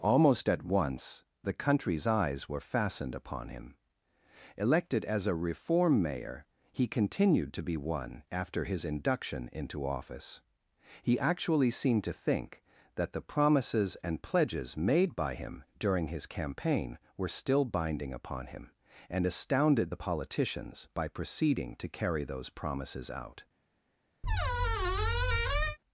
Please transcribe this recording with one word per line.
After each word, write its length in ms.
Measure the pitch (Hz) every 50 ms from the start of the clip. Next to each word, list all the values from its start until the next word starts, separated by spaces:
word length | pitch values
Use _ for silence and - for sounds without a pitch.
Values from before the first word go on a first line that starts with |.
Almost 480 | - 104 117 143 160 147 123 - - 107
at 140 | 92 76 -
once, 600 | 87 95 98 82 67 65 62 - - - - _ _ _ _ -
the 100 | 98 95
country's 540 | - - 143 143 139 - - 85 78 -
eyes 420 | 113 110 107 90 73 69 69 - -
were 160 | 73 73 -
fastened 480 | - - 120 107 95 - - 73 65 64
upon 360 | 65 _ - - 62 58 57
him. 280 | 60 60 57 64 67 _ _ _ _ _ _ _ _ _ _ _ _ - - - -
Elected 480 | - 104 117 147 175 175 _ 131 110 -
as 220 | - 107 107 92
a 80 | 101 90
reform 680 | 82 87 85 82 - - - 165 175 180 170 143 110
mayor, 460 | 85 76 69 64 57 55 64 69 - _ _ _ _ _ _
he 140 | - 127
continued 680 | 113 - 131 104 98 - - 196 202 160 101 76 69 -
to 100 | - 80
be 140 | 87 82
one 460 | 76 69 78 80 71 64 58 62 67 - _
after 320 | 90 90 92 - - 85 73
his 200 | 82 98 85 -
induction 640 | 80 73 73 - 139 131 - - - - 67 62 55 -
into 320 | 78 73 - - 76 69
office. 560 | 67 67 65 65 - 65 - - - - - _ _ _ _ _ _ _ _ _ - - - _
He 160 | 120 120 -
actually 500 | 123 147 175 - - - 160 151 135 123
seemed 340 | 117 - - 135 120 107 -
to 80 | - 85
think 500 | - - 156 135 76 58 - - - _ _ _ - _ _ _
that 180 | - 87 - -
the 80 | 82
promises 720 | - - - 151 147 151 151 139 120 - - 110 101 92 - - -
and 200 | 87 80 76 -
pledges 520 | - - 180 156 110 - 76 64 62 -
made 400 | 73 82 104 135 170 190 175 -
by 200 | - 78 69
him 320 | 64 - 62 55 57 - - _ _ -
during 280 | - 101 95 90 82 76
his 180 | 85 76 -
campaign 720 | - - - 80 71 67 - - 165 151 104 69 60 60 - _ _ _
were 120 | - 92 85
still 360 | - - - - 135 143 139
binding 480 | 120 - 87 82 80 78 69 71 67
upon 340 | 64 60 - - - 65 65
him, 240 | - - 50 53 - _ _ _ _ - - - _
and 160 | - 95 90
astounded 640 | 90 - - - _ 139 131 151 156 143 113 90
the 100 | 82 85
politicians 920 | - - 98 87 78 71 - - - 131 - - - 58 58 - - - _ _
by 120 | 82 80
proceeding 680 | 80 _ - 82 - - - 160 151 135 85 65 58 58
to 140 | - - 85
carry 340 | - - 107 92 82 78 71
those 260 | 67 69 65 64 -
promises 640 | _ - - 76 71 69 65 - - 67 62 -
out. 320 | 62 67 58 57 - - - _ _ _ _ _ _ _ _ _ _ _ _ _ _ _ - - - - - 523 480 480 494 453 440 427 381 359 370 - 427 - 480 - - 494 453 - - - - - - - - _ _ _